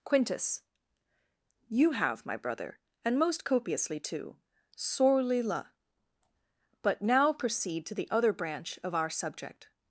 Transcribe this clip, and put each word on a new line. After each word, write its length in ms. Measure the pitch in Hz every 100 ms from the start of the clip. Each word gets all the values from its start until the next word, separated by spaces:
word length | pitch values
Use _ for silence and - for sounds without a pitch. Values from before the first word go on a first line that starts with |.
Quintus., 580 | - 277 247 - - - _ _ _ _ _ _ _ _ _ _ _
You 240 | 226 330
have, 340 | 233 147 113
my 120 | - 107
brother, 400 | 123 120 82 - _ _
and 140 | 233 254
most 260 | 339 330
copiously 560 | - 254 240 143 - 151
too; 380 | - 160 - - _ _ _
sorely 680 | - - - 262 269 254 247
la 260 | 226 160 - _ _ _ _ _ _ _ _ _ _ _
but 200 | 208 -
now 300 | 208 254 294
proceed 540 | 302 240 - 185 165
to 100 | -
the 140 | 196 -
other 240 | 226 233
branch 460 | 175 165 147 165 -
of 120 | 185
our 140 | 170 160
subject. 600 | - 160 - - - - _ _